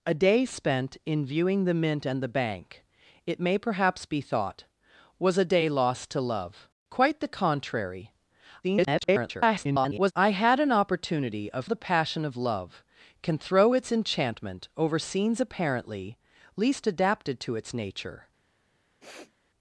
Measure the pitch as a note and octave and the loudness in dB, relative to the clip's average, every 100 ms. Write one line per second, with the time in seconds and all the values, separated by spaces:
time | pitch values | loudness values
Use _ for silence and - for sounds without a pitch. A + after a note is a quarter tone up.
0 | - D#3 F#3 A3+ C4 - D#3+ C3 C3 - | -2 2 4 4 2 -2 0 0 -2 -6
1 | - D3+ C3+ D3+ F3+ G3 F#3 E3+ D#3+ D3 | -2 -2 0 0 2 2 2 2 0 0
2 | C#3+ C3 C3 C3 A#2 F#2 - - _ _ | -2 -2 -2 -2 -2 -4 -12 -20 _ _
3 | - _ - E3 F3 G3+ A#3 F#3+ F#3+ - | -20 _ -8 -2 0 0 -2 2 0 0
4 | - D3+ - B2 G2 - - _ _ - | -6 -6 -2 -2 -2 -8 -20 _ _ -20
5 | - _ F3+ F#3 F3 F3+ D#3+ C#3+ B2 A#2+ | -20 _ 0 2 2 2 2 2 2 0
6 | - D3 B2 G#2+ F2+ - - _ _ - | -4 -4 -2 -2 -6 -12 -20 _ _ 2
7 | C4+ D4+ D4 - F3+ C#3+ - A#2+ F#2+ F#2 | 2 2 -8 0 0 0 -2 -4 -4 -8
8 | A2 _ _ _ - - F3+ G3 F3+ A#3 | -14 _ _ _ -20 -6 0 2 2 2
9 | - G3+ A#3+ A#3 A#3 G3+ C#3+ C#3 C3+ - | 2 2 0 0 0 2 0 0 0 0
10 | F#3+ F3 G3+ F#3+ A#3 B3+ D4 A3+ G3+ F3+ | 0 2 2 4 2 2 2 2 2 -2
11 | - D#3+ B2+ G#2 G#2 C3 - - - E3+ | -2 -2 -2 -4 -6 -8 -6 -6 0 0
12 | D#3 E3 D3+ A#2+ B2 G#2 F2+ - _ _ | 2 -2 -4 -2 -2 -2 -6 -16 _ _
13 | - _ - D#3 - F#3+ A3 B3+ - A3+ | -20 _ -4 -4 2 4 6 4 0 -2
14 | - - B2+ G#2 G#2 F#2 - - D#3 D#3 | 0 0 -2 -2 -10 -10 -12 -2 0 0
15 | - G3 G#3 A#3 B3+ - D#3+ B2 - G#2 | -2 0 0 0 -2 -2 -2 -2 -4 -10
16 | F#2+ A#2 _ _ - - A#3 C#4 A3 D#3+ | -10 -14 _ _ -16 -2 0 2 -2 2
17 | F#3 G#3+ - B2 - A2+ - A#2+ G2+ - | 2 2 -4 -6 -4 -6 -4 -6 -6 -8
18 | F#2 - _ _ _ _ _ _ _ _ | -12 -14 _ _ _ _ _ _ _ _
19 | - - - _ _ _ | -20 -20 -20 _ _ _